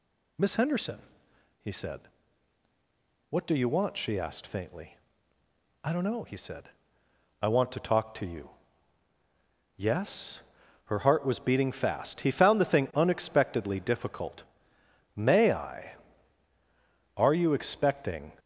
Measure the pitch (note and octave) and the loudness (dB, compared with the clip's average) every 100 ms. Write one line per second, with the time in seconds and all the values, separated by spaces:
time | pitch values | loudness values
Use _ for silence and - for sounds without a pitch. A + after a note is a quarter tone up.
0 | _ _ _ - G3 - C4+ D4 - - | _ _ _ -2 0 2 0 0 -4 -10
1 | - _ _ _ _ _ G#2+ - E2+ C2+ | -18 _ _ _ _ _ -8 -6 -8 -10
2 | - _ _ _ _ _ _ _ _ _ | -14 _ _ _ _ _ _ _ _ _
3 | _ _ _ F3 - D3 B2 D#3 G3+ - | _ _ _ -6 0 0 2 0 -2 -4
4 | - G2+ D#2+ - - G2+ E2+ E2+ E2 _ | -4 -2 -4 -8 -8 -8 -8 -14 -16 _
5 | _ _ _ _ _ _ _ _ D3 E3+ | _ _ _ _ _ _ _ _ -6 -2
6 | F#3+ A#3 - G2+ - D#2 - _ _ _ | -2 -4 -8 -10 -10 -14 -16 _ _ _
7 | _ _ _ _ G#2+ A#2+ B2 - - A2 | _ _ _ _ 2 4 2 -2 2 2
8 | - - F#2 E2 - - _ _ _ _ | 2 -8 -8 -8 -12 -20 _ _ _ _
9 | _ _ _ _ _ _ _ - G2+ C#3+ | _ _ _ _ _ _ _ -2 0 0
10 | G3+ - - - - _ _ _ - G#2 | -2 -6 -8 -10 -18 _ _ _ -4 2
11 | C3+ D#3 C#3 A#2+ - C3 C3+ - A2 D2 | 4 4 2 -2 2 2 2 0 -2 -2
12 | - - C#3 - F#3+ A3 F3+ D3+ C3+ D3 | -8 -2 -2 6 6 6 4 2 2 0
13 | E3+ E3+ - D3 B2+ A#2+ G2 G2 F#2 A#2+ | 2 0 0 2 2 -2 -2 -4 -2 -4
14 | - - E2+ - - _ _ _ _ _ | -4 -8 -10 -10 -20 _ _ _ _ _
15 | _ - A2 F#3 A3+ F2+ C#2 - - - | _ -2 2 4 4 2 -6 -12 -14 -18
16 | - _ _ _ _ _ _ _ _ _ | -20 _ _ _ _ _ _ _ _ _
17 | _ - B2 E3 E3+ C#3+ - - C#3+ - | _ 2 2 4 2 0 -2 0 0 0
18 | - E2 D2 - | -6 -8 -12 -20